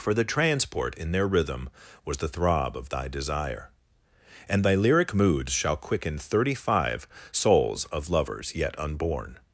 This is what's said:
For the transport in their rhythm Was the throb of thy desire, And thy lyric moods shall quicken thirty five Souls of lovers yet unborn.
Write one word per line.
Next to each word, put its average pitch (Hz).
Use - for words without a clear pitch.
For 107
the 113
transport 139
in 80
their 95
rhythm 69
Was 71
the -
throb 78
of 65
thy 65
desire, 69
And 98
thy 98
lyric 120
moods 82
shall 76
quicken 80
thirty 127
five 64
Souls 64
of 76
lovers 76
yet 76
unborn. 76